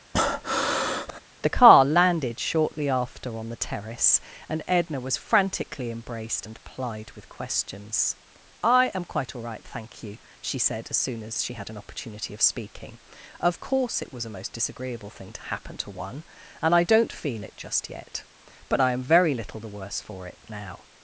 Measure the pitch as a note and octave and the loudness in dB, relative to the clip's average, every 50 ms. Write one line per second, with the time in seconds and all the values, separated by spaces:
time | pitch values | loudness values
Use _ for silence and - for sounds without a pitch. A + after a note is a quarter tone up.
0 | _ - - - - - - - - - - - - - - - - - - - | _ -2 0 0 2 2 -2 -4 -4 -4 -2 -2 0 0 0 0 -2 -2 -4 -4
1 | - - - - - - - - - D#3 - - B3 A#3 F3+ C#3+ C3+ C#3 D#3 E3+ | -6 -10 -14 -16 -20 -20 -16 -2 -2 0 6 10 12 12 12 12 10 8 6 6
2 | F3+ F3+ F3 E3 C#3 A#2+ A#2 - - - - D#3+ D#3 - - D#3 D3 C#3 C3 B2+ | 6 6 4 2 0 -2 -4 -4 -6 0 2 2 2 2 0 -2 0 0 2 0
3 | B2+ - - - - B2+ A2+ A2+ A2+ A2+ A#2 - - - C#3 G#2+ G#2 A2+ A#2 - | 0 -2 -6 -10 -8 -6 -6 -6 -6 -6 -6 -6 -6 -6 -6 -6 -6 -8 -2 0
4 | - - - - - - - - - - D#3 D#3+ - - F3+ F3 E3+ - D#3 C3 | 2 2 2 0 -2 -6 -18 -18 -6 -4 -4 -4 0 2 2 2 2 0 -4 -4
5 | B2 C3 - - - - - G#3 F#3+ G3 - - F#3 - - - B2+ A#2 A2+ A2+ | -2 -4 -6 -6 0 2 4 4 4 2 -2 -4 -6 -6 -6 -6 -6 -4 -4 -6
6 | A2+ - A#2+ A2+ A2+ A2 - - - A2 A2 - - - - - C3 A#2+ A2 A2 | -6 -8 -8 -6 -4 -6 -6 -6 -6 -10 -14 -14 -16 -14 -8 -6 -6 -4 -4 -6
7 | A2 - - G#2 - - - - B2 A#2 - - - - - G2+ G2+ G#2 - - | -10 -12 -14 -16 -18 -18 -10 -10 -8 -4 -4 -4 -4 -6 -10 -12 -8 -4 0 0
8 | G2+ - - - - - - - - - - - - A3+ B3 B3 B3+ B3 - F#3 | 0 0 -2 -6 -14 -20 -20 -20 -20 -20 -10 0 2 4 6 6 4 2 0 -4
9 | F3 - - D#3 C3 - - B2 A2+ A#2 A2+ - - - - A#2+ A2 - - - | -6 -2 -2 -2 -2 -2 -6 -8 -6 -6 -8 -8 -12 -10 -10 -10 -10 -10 -12 -10
10 | - G#2 G#2 - - - - - - - - B2+ - - C3 C3+ - - A#2 - | -10 -10 -10 -10 -14 -20 -20 -10 -8 -6 -4 -2 -2 -2 -2 -4 -6 -4 -4 -4
11 | - C3+ A#2+ A2+ G#2+ A2 - - - - A#2+ A2+ A2 - A2+ G#2 - - - - | -2 -4 -4 -6 -8 -8 -6 -6 -6 -6 -6 -8 -8 -10 -10 -10 -12 -12 -12 -10
12 | - A#2 G#2 G#2 - - G#2+ G#2+ - - - B2 G#2+ G2 - - - - A2 - | -10 -10 -10 -10 -10 -10 -2 0 0 0 0 -2 -8 -8 -10 -14 -14 -14 -16 -18
13 | - - - - - - - - - F3 F3 - - - C4+ C4 B3+ A#3 - - | -20 -20 -20 -20 -20 -20 -10 0 0 0 0 0 -2 0 2 2 2 0 -2 -6
14 | - - - B2 A2 A2+ G#2+ F#2+ G#2 - - A#2 - - A2+ - B2+ C3 A#2+ A2 | -6 -6 -8 -8 -8 -8 -8 -8 -8 -8 -6 -4 -6 -6 -4 -6 -6 -6 -6 -6
15 | G#2+ G2+ - - G2 F#2 - - - - G#2 G2+ - - - - - G#2 G2 G2+ | -8 -12 -12 -12 -14 -12 -12 -14 -6 -6 -6 -6 -6 -10 -8 -8 -8 -8 -6 -6
16 | F#2 G2 A2+ D3 - - - - - - - - - E3 E3+ F3 F3 - A3 A3 | -6 -6 -6 -10 -12 -12 -20 -20 -20 -20 -8 0 2 4 6 6 6 6 6 6
17 | A#3 - - - - D3 A#2 G#2+ G2+ - - - - - - - - - - - | 6 2 -4 -6 -4 -4 -4 -4 -6 -10 -10 -12 -10 -4 -4 -4 -4 -4 -12 -12
18 | - - - - - - - - - - - - - - - - C3 B2+ B2 B2+ | -12 -10 -12 -12 -12 -12 -20 -20 -20 -20 -20 -20 -4 -2 2 2 4 2 2 -2
19 | B2+ C3 D#3+ F3 F#3 D#3+ C3+ A#2 G#2+ - - A2 G#2+ G#2+ G2+ G2+ G2 G2+ - - | 2 6 6 6 6 4 2 -2 -4 -6 -8 -10 -8 -8 -8 -8 -8 -6 -8 -10
20 | - - G2+ F#2 F#2 F2+ - - - - A2 G#2 G2+ F#2+ F2+ - - - - - | -8 -8 -10 -8 -8 -10 -12 -14 -14 -12 -10 -10 -8 -10 -12 -14 -16 -20 -20 -20